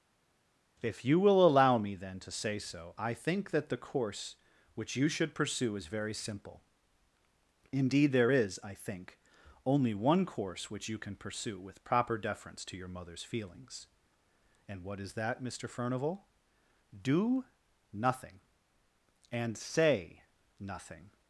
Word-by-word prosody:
"If - - -5
you 150 +7 +6
will 195 -1 +8
allow 135 -6 +9
me 100 -2 -4
then 95 0 -11
to 95 - -14
say 105 +2 -2
so, 85 -4 -11
I 115 - -2
think 160 +12 -2
that 150 -3 0
the 125 - -2
course 120 - -5 0.4
which 110 - -6
you 140 +4 +4
should 160 0 -1
pursue 135 -7 0
is 100 -2 -8
very 110 0 -4
simple. 105 -1 -9 1.1
Indeed 135 +2 +4
there 125 -1 +6
is, 105 -9 +3
I 100 -2 -12
think, 95 -2 -11 0.5
only 130 -4 +3
one 150 - +4
course 95 - -7
which 105 -1 -8
you 110 0 -5
can 100 -2 -10
pursue 100 +2 -7
with 95 +1 -17
proper 120 -2 +2
deference 105 - -7
to 95 - -10
your 90 0 -12
mother's 90 -2 -11
feelings." 105 -7 -9 0.8
"And 95 -3 -12
what 100 0 -9
is 95 -2 -10
that, 115 +3 -3
Mister 120 -1 -7
Furnival?" 135 - -4 0.7
"Do 225 - +2 0.5
nothing, 110 -4 -2 0.9
and 120 -2 -3
say 150 - +2 0.4
nothing. 95 -3 -13
115 Hz, 145 wpm, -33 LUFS, 100-140 Hz, 1.1 s, allow